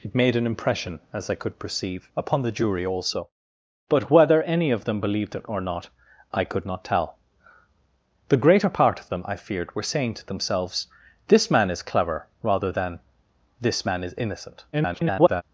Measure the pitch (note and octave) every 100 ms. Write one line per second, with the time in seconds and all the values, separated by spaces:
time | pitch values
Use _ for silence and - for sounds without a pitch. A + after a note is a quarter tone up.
0 | - B2+ B2 A#2 A#2 A2 - A2 - D#2+
1 | _ G#2+ F#2 F#2+ G2 - G2 - G2 F2+
2 | _ - - D3 A#2+ G#2+ A2+ F#2 F#2 F#2
3 | - - - _ _ _ _ _ _ C#3+
4 | - D#3+ D3+ D#3+ D#3+ E3+ D#3+ A2+ - G#2+
5 | G#2 G#2 G#2 G2+ - G#2 F#2 E2+ - _
6 | _ _ _ G2 F#2 G2 F#2+ F#2 - F#2
7 | D#2+ - _ _ - - _ _ _ _
8 | _ _ _ C3+ C#3+ G3 G3 - B2+ -
9 | - F2+ F#2 G2+ - F#2+ F2 G#2+ - D3+
10 | A#2+ G#2 - F#2+ - F#2+ F2+ - - _
11 | _ _ - A3 - C3 G2 F2 - G#2+
12 | E2+ D#2 - _ A2 F#2+ F#2+ F#2 F#2 F2
13 | _ _ _ _ _ _ A#2+ - G#2 F2+
14 | F2+ - A#2 F#2 - - - D3+ D3+ -
15 | E3 F#3+ E3 - -